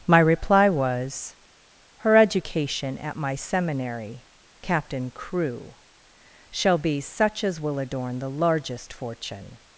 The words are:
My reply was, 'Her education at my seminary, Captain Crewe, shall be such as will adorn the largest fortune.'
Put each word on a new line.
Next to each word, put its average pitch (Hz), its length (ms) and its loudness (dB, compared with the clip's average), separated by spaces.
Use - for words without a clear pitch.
My 170 120 8
reply 180 480 4
was, 131 680 -2
'Her 220 180 4
education 156 800 2
at - 180 -8
my 139 180 -4
seminary, 127 920 -4
Captain 139 500 -2
Crewe, 147 640 -6
shall 180 260 2
be 147 240 0
such - 420 -2
as 180 180 -2
will 147 180 -2
adorn 127 400 -4
the 135 120 -6
largest 151 640 -2
fortune.' 110 680 -10